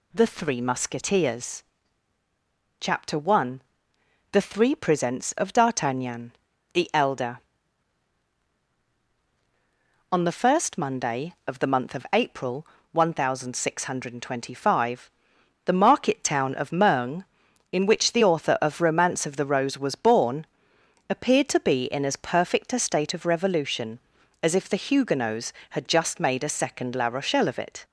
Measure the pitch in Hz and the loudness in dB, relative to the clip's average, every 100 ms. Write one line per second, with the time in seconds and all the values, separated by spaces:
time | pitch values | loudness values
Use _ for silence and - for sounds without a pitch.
0 | _ - 233 - 156 123 127 123 - 135 | _ 2 2 2 -4 -2 -2 -2 -4 -6
1 | - 196 143 117 - - _ _ _ _ | 0 2 2 0 -10 -12 _ _ _ _
2 | _ _ _ _ _ _ _ _ - 147 | _ _ _ _ _ _ _ _ -4 -4
3 | - 156 151 208 123 131 _ _ _ _ | -4 -4 2 2 2 -8 _ _ _ _
4 | _ _ _ 202 - 202 240 302 - 151 | _ _ _ 0 0 0 2 2 0 0
5 | 120 127 - - 196 - 233 - 143 131 | 0 -4 -6 -4 0 4 2 2 -2 -2
6 | 127 117 120 _ _ _ _ 175 175 156 | -6 -8 -14 _ _ _ _ -2 0 2
7 | 139 135 123 120 _ _ _ _ _ _ | 2 0 -4 -6 _ _ _ _ _ _
8 | _ _ _ _ _ _ _ _ _ _ | _ _ _ _ _ _ _ _ _ _
9 | _ _ _ _ _ _ _ _ _ _ | _ _ _ _ _ _ _ _ _ _
10 | _ 180 170 - 247 311 - - 139 131 | _ 0 0 2 2 2 0 -4 -6 -4
11 | 127 120 160 _ - 131 143 131 - 135 | -4 -4 -8 _ -12 -4 0 0 0 -10
12 | - 214 233 - 131 127 - _ _ 160 | -2 0 0 -6 -6 -6 -12 _ _ 0
13 | 165 156 131 131 127 123 - - - 131 | 0 2 -2 -2 -6 -4 -6 -6 -6 -6
14 | 123 120 - 123 - 123 127 123 117 123 | -8 -12 -8 -8 -8 -2 0 2 0 -4
15 | - _ _ _ _ _ - 185 208 294 | -14 _ _ _ _ _ -2 4 6 6
16 | - - - 143 135 - 143 165 202 139 | 2 -2 -2 -2 -2 -4 -4 2 4 4
17 | 123 165 - _ _ _ _ 180 196 220 | -2 -8 -12 _ _ _ _ 0 2 2
18 | - 240 208 160 - - 151 - 170 160 | 2 4 4 4 2 2 0 0 2 4
19 | 175 - 156 143 143 139 135 135 139 - | 2 0 -6 -4 0 0 0 -2 -6 0
20 | 226 233 120 139 160 _ _ _ _ _ | 4 4 2 -4 -10 _ _ _ _ _
21 | - - - 262 285 349 - 135 127 143 | -8 -4 2 2 4 0 2 0 0 -4
22 | 139 - - 175 180 - - 247 - 160 | -4 -6 0 0 2 -2 -2 -6 -2 -2
23 | 151 175 170 170 190 170 139 - 113 113 | -2 -4 -2 0 0 -2 -2 -6 -8 -10
24 | _ _ _ _ 165 185 - 196 - 277 | _ _ _ _ 0 0 -2 -6 0 0
25 | 240 143 113 110 - - - 151 131 165 | 2 0 -2 -4 -8 -14 -10 -10 0 0
26 | 165 - 143 131 151 - 131 - 127 127 | 0 -2 -2 -2 -4 -4 -6 -4 -6 -2
27 | 117 127 - 285 180 - - - - | -2 -2 -2 0 0 -2 -10 -14 -20